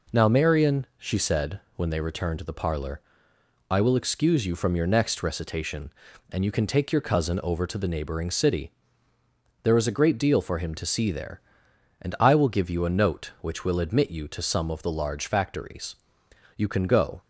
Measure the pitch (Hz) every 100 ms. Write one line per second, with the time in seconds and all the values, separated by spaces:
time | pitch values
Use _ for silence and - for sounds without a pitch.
0 | _ 117 110 127 165 156 151 139 127 _
1 | - 107 - 80 73 101 _ - 85 80
2 | 78 - 87 78 82 73 82 76 67 71
3 | _ _ _ _ _ _ _ 95 113 127
4 | - - 156 160 95 85 95 87 87 110
5 | - - 85 - 95 82 80 76 73 _
6 | - - _ 92 98 110 107 139 143 156
7 | - 95 80 87 85 85 90 110 92 80
8 | 76 82 87 - 151 82 - _ _ _
9 | _ _ _ _ _ _ 113 117 113 104
10 | 156 117 143 131 - 85 82 80 - -
11 | 110 73 57 - _ _ _ _ _ _
12 | 90 - 123 151 139 104 87 85 85 92
13 | 104 - - - 80 - 95 87 82 120
14 | - 82 76 - - 95 82 80 90 78
15 | 73 73 - 104 92 - - - - -
16 | _ _ _ _ _ - 104 98 92 117
17 | 85 90